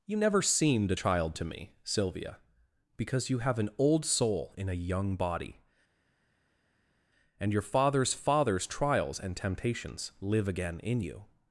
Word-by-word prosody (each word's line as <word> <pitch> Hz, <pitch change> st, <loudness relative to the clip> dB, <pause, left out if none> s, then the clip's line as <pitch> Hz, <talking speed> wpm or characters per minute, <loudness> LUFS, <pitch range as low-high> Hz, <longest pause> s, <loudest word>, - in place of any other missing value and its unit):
You 210 Hz, +1 st, -3 dB
never 215 Hz, -2 st, +4 dB
seemed 130 Hz, -, +4 dB
a -, -, +3 dB
child 90 Hz, -3 st, +1 dB
to -, -, -5 dB
me, 80 Hz, -, -11 dB
Sylvia, 95 Hz, -5 st, -3 dB, 0.6 s
because 130 Hz, 0 st, -2 dB
you 130 Hz, -2 st, +1 dB
have 125 Hz, 0 st, 0 dB
an 105 Hz, -1 st, -1 dB
old 155 Hz, +3 st, +4 dB
soul 120 Hz, -9 st, +2 dB
in 95 Hz, 0 st, -6 dB
a 90 Hz, -1 st, -4 dB
young 95 Hz, +1 st, -2 dB
body, 90 Hz, -2 st, -4 dB, 1.8 s
and 100 Hz, +1 st, -1 dB
your 105 Hz, 0 st, +1 dB
father's 135 Hz, 0 st, +3 dB
father's 135 Hz, -7 st, +2 dB
trials 145 Hz, 0 st, 0 dB
and 95 Hz, -3 st, -8 dB
temptations 100 Hz, +5 st, -4 dB
live 100 Hz, +1 st, 0 dB
again 85 Hz, -3 st, -4 dB
in 120 Hz, +2 st, -2 dB
you. 105 Hz, -1 st, -7 dB
105 Hz, 150 wpm, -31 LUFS, 95-135 Hz, 1.8 s, never